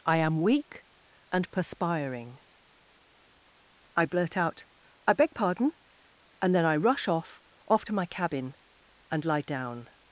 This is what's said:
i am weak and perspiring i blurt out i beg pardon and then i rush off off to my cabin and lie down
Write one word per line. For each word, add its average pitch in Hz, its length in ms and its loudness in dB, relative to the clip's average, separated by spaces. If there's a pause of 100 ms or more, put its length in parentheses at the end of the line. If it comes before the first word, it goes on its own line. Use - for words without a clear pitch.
i 165 120 4
am 160 240 2
weak 247 420 0 (480)
and 185 200 0
perspiring 139 880 -4 (1600)
i 165 120 2
blurt 175 280 -2
out 175 300 -2 (420)
i 214 60 6
beg - 220 2
pardon 226 380 0 (680)
and 185 140 2
then 170 100 4
i 156 100 2
rush 208 320 0
off - 360 -4 (240)
off 214 180 2
to - 100 -6
my 196 140 -2
cabin 143 480 -4 (560)
and 156 140 -2
lie 151 180 0
down 123 480 -8 (220)